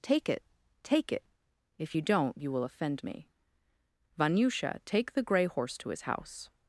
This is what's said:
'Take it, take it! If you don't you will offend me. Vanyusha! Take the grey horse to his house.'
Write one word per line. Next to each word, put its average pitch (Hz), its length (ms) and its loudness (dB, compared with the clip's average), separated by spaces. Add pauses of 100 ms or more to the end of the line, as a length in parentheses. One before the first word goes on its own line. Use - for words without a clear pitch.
'Take - 280 2
it, - 140 -2 (400)
take - 280 2
it! - 120 -4 (540)
If 160 180 -8
you 160 80 2
don't 156 360 4
you 143 140 -6
will 127 120 0
offend 143 400 -4
me. - 260 -10 (880)
Vanyusha! 170 680 2
Take 226 280 0
the 262 100 0
grey 185 220 4
horse 127 320 -4
to - 120 -10
his - 120 -6
house.' - 480 -8 (180)